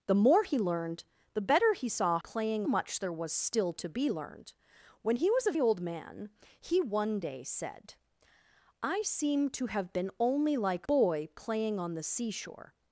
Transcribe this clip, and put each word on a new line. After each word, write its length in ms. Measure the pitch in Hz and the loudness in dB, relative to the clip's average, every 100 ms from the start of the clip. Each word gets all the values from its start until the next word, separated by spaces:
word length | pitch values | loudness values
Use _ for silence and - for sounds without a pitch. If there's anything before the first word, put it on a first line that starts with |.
| - | 2
The 80 | |
more 280 | 196 220 359 | 6 8 6
he 140 | 392 269 | 4 0
learned, 460 | 185 170 165 165 - _ _ | 2 0 -2 -6 -12 _ _
the 80 | 220 | -6
better 320 | 196 302 453 | 2 4 4
he 160 | 415 240 | 2 -4
saw 300 | - 185 170 | 0 2 2
playing 420 | - 226 220 220 | -2 -4 -2 0
much 360 | 208 202 - - | 0 0 -2 -6
there 120 | 185 | -4
was 200 | 165 165 | -4 -4
still 400 | - - 226 180 | -4 -2 0 0
to 140 | 165 170 | -2 -6
be 220 | 190 285 | -2 -2
learned. 440 | 165 147 - - _ _ - - _ | -2 -6 -12 -20 _ _ -20 -20 _
When 140 | 214 240 | -2 2
he 140 | 349 | 4
was 160 | 494 440 | 2 2
a 40 | 320 | 2
old 220 | 240 190 | 2 2
man 500 | 175 170 - 90 208 _ - _ | -2 -8 -10 -14 -14 _ -20 _
he 220 | - 349 | -2 0
one 360 | 269 208 214 208 | 2 0 0 -2
day 240 | 165 131 | -4 -6
said:" 500 | 135 - 151 - - - _ _ _ _ _ _ _ _ | -10 -8 -8 -10 -20 -20 _ _ _ _ _ _ _ _
I 220 | 247 392 | -4 -2
seem 460 | 427 - 294 285 285 | -2 -2 0 2 0
to 180 | - 240 | -2 -4
have 260 | 202 185 | -2 -2
been 160 | 180 190 _ | -4 -4 _
only 380 | 240 285 302 285 | 0 2 2 2
like 300 | 196 180 | 0 -2
boy 440 | - 294 196 156 156 - | 2 4 4 2 -4 -10
playing 420 | - 220 220 202 | -6 -2 -2 -2
on 180 | 175 165 | -4 -4
the 80 | |
seashore. 720 | 156 - 233 190 - - 50 _ _ | -6 -4 -4 -6 -12 -14 -18 _ _